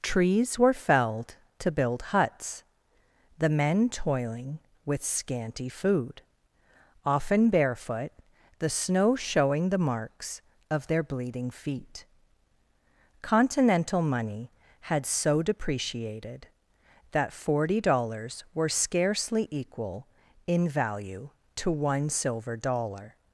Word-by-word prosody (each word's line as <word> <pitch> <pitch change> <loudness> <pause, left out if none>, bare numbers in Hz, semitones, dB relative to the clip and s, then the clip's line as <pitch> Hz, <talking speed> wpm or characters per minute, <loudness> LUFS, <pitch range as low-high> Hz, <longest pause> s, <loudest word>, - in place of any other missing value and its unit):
Trees 195 +7 +3
were 250 +2 +7
felled 120 - +2 0.2
to 180 - 0
build 125 -5 0
huts, - - 0 0.7
the 160 0 +3
men 155 +9 +3
toiling 130 - -4 0.3
with 145 -3 -3
scanty 125 0 -3
food, 180 -2 -1 0.8
often 200 +11 +4
barefoot, 140 - 0 0.5
the 160 - -1
snow 190 - +3
showing 155 - +2
the 195 - +1
marks 125 - -3 0.3
of 155 -4 -2
their 160 0 +1
bleeding 125 -2 -6
feet. 135 0 -9 1.2
Continental 220 - +4
money 120 -5 -3 0.3
had 150 -5 -1
so 150 +1 +3
depreciated 120 - -4 0.6
that - - 0
forty 160 +8 +1
dollars 115 - -1
were 160 0 0
scarcely 205 +7 +1
equal 120 -8 -8 0.4
in 175 0 +3
value 110 - -4 0.3
to 185 - -2
one 145 -2 0
silver 120 -5 -2
dollar. 110 -4 -4
145 Hz, 105 wpm, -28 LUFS, 120-175 Hz, 1.2 s, were